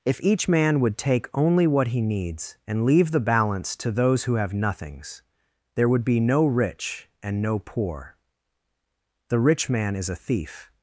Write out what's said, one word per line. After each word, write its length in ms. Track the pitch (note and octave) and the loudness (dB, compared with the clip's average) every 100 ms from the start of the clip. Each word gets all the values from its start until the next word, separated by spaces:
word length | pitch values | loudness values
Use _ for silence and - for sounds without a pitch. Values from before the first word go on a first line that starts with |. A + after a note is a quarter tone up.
If 160 | - C3+ | -2 0
each 240 | F#3 G#3+ - | 0 0 2
man 320 | E3 D#3 D3 | 2 4 2
would 180 | A#2+ G#2 | 2 0
take 300 | C#3+ B2 - | 0 0 0
only 340 | - D#3 F3 E3+ | 0 2 4 4
what 220 | C#3 B2+ | 2 0
he 120 | A#2+ | 0
needs, 560 | A2 G#2 F2 D#2+ - - - | 0 -2 -4 -6 -12 -14 -6
and 180 | G#2+ | 0
leave 260 | A#2+ D#3 E3 | 4 4 4
the 80 | D#3 | 0
balance 560 | A2+ A#2 G#2+ G2 E2+ - | 2 2 2 -2 -6 -6
to 140 | A#2+ | -4
those 320 | G#2+ B2+ C3 | 0 2 2
who 120 | - | 0
have 180 | A#2 G2 | -2 -2
nothings, 680 | G2+ G#2+ - D2+ C#2 D2 - _ _ _ _ _ | -2 -2 -4 -10 -14 -18 -20 _ _ _ _ _
there 120 | - A#2+ | 0 2
would 160 | B2+ | 2
be 160 | A#2 A#2 | 2 2
no 260 | A#2 C#3 | 2 2
rich 640 | D#3 B2 G2+ - - - - _ | 2 2 -2 -4 -12 -12 -18 _
and 200 | G2+ G2+ | -6 -4
no 180 | G#2+ G#2+ | -2 -4
poor. 580 | - - F#2+ D2 C2+ _ _ _ _ _ _ _ _ _ _ _ _ | -4 -4 -4 -6 -12 _ _ _ _ _ _ _ _ _ _ _ _
The 100 | A#2+ | 2
rich 300 | C3 D#3+ - | 2 2 -2
man 260 | A#2+ G#2 | -2 -2
is 140 | G2 F#2 | -4 -6
a 60 | |
thief. 560 | F2+ - A2+ D2+ - - _ | -8 -4 -4 -4 -14 -20 _